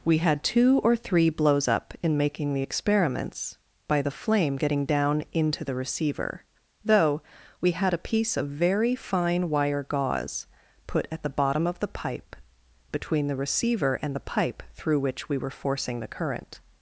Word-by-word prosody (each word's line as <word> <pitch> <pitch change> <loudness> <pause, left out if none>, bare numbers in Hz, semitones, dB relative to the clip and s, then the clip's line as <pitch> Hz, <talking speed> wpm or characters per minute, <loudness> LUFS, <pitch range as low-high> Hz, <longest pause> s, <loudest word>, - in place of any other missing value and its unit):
We 165 -1 +4
had 155 -3 +1
two 250 +4 +5
or 235 +1 +5
three 175 -7 +3
blows 150 -3 +3
up - - 0
in 155 -3 +2
making 145 0 0
the 135 - 0
experiments, 180 +2 0 0.3
by 150 -1 +3
the 140 0 -2
flame 175 -6 +1
getting 145 0 0
down 145 0 +2
into 155 -2 0
the 135 - -3
receiver, 140 +3 -3 0.4
though 160 -9 +5 0.4
we 180 0 +3
had 185 +2 0
a 175 0 -2
piece 225 0 +1
of - - -1
very 190 - +2
fine 175 -6 0
wire 145 -1 +1
gauze 140 -1 -2 0.4
put - - -2
at 160 0 -8
the 150 - -1
bottom 140 +4 +1
of 175 0 -3
the - - -1
pipe, - - -7 0.6
between 150 -2 -1
the 140 -1 -2
receiver 140 - +1
and 145 -2 -3
the 140 - -4
pipe - - -2
through 150 - 0
which 135 -1 -3
we 145 -2 0
were 135 - -4
forcing 135 -3 -3
the 110 - -7
current. - - -6
150 Hz, 175 wpm, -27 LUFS, 140-175 Hz, 0.6 s, two